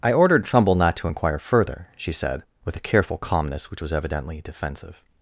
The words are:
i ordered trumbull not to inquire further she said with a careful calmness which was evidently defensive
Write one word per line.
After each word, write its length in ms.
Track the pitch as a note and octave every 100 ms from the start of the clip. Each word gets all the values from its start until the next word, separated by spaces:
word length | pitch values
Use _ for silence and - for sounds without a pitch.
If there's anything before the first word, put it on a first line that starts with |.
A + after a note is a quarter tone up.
i 100 | A#2
ordered 320 | B2+ F#3 D#3
trumbull 300 | - B2 F#2+
not 200 | F2+ F2 -
to 100 | E2+
inquire 320 | E2 E2 D2+
further 500 | - A#2+ F2 C2 F2 -
she 160 | -
said 320 | E2 C2+ C2+ - _
with 120 | - -
a 40 |
careful 380 | - G#2+ - F#2
calmness 520 | - E2+ D2+ C#2+ -
which 140 | G2
was 100 | D#2
evidently 480 | D#2 D#2 D2+ C2 D#2
defensive 640 | D#2 - D2+ C#2+ E2 E2+ _ _